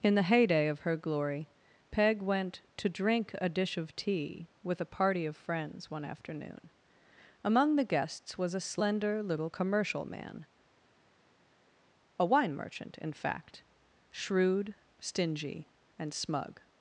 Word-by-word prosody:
In 205 -1 +7
the 200 - +6
heyday 185 -7 +7
of 150 -1 -1
her 165 -1 0
glory, 145 -1 -2 0.4
Peg 215 -1 +4
went 190 -2 -1 0.2
"to 205 - +1
drink 215 +4 +1
a 185 - +1
dish 185 +2 0
of 160 -3 -5
tea" 175 -3 -3 0.2
with 180 -1 -2
a 175 - -6
party 190 -4 +2
of 150 0 -7
friends 165 +2 -5
one 155 -1 -6
afternoon. 150 +1 -11 0.7
Among 260 +8 +6
the 280 -2 +4
guests 165 - -2
was 180 0 -1
a - - 0
slender 210 +3 0
little 165 -5 -2
commercial 195 +4 0
man, - - -11 1.7
a - - +6
wine - - +5
merchant, - - -10
in - - -5
fact; - - -5 0.5
shrewd, 195 +2 +2 0.2
stingy, 155 -4 -3 0.3
and 150 -2 -6
smug. - - -3
185 Hz, 140 wpm, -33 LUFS, 160-205 Hz, 1.7 s, In